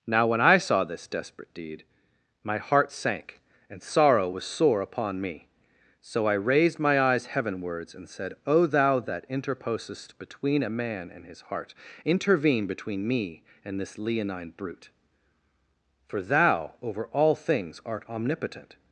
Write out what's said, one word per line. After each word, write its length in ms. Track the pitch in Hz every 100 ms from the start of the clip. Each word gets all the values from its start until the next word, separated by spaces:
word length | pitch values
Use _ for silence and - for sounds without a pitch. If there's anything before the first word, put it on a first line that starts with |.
| -
Now 180 | 113 117
when 140 | 113
I 160 | 135 185
saw 260 | - 101
this 240 | 85 82 -
desperate 460 | 85 - - -
deed, 300 | - 80 78 _ _ _ _ _ _
my 140 | 107 107
heart 340 | - 143 139
sank 520 | - 131 92 - - _ _ _
and 120 | 95
sorrow 480 | - 165 147 117 92
was 160 | 90
sore 360 | - - 156 104
upon 400 | 95 - 107 95
me; 280 | 95 76 _ _ _ _ _ _
so 280 | - 120 107
I 60 |
raised 440 | 101 107 143 170 156
my 220 | 147 139
eyes 260 | 131 123 -
heavenwards 720 | 143 110 92 90 85 85 -
and 120 | 87
said, 260 | - 95 - -
'O 220 | 156 170
Thou 320 | 143 139 131
that 260 | 110 87 -
interposest 920 | 131 135 127 - 110 - 104 - _
between 420 | 95 - 139 147
a 80 | 110
man 400 | 113 117 101 87
and 160 | 82 82
his 140 | 85 -
heart, 240 | 87 - - - - 143
intervene 640 | 185 - 175 151 120 98
between 400 | 92 - 98 107
me 340 | 127 92 80 _ _
and 160 | 101 98
this 180 | 95 -
leonine 520 | 107 113 101 92 85
brute; 400 | - 95 82 - _ _ _ _ _ _ _ _ _ _ _ _
for 160 | 104
Thou 540 | 92 147 170 90 76 -
over 260 | 120 101 107
all 280 | 139 156
things 480 | 151 - 135 85 76
art 240 | - 107 -
Omnipotent!' 680 | 113 117 160 - - - - _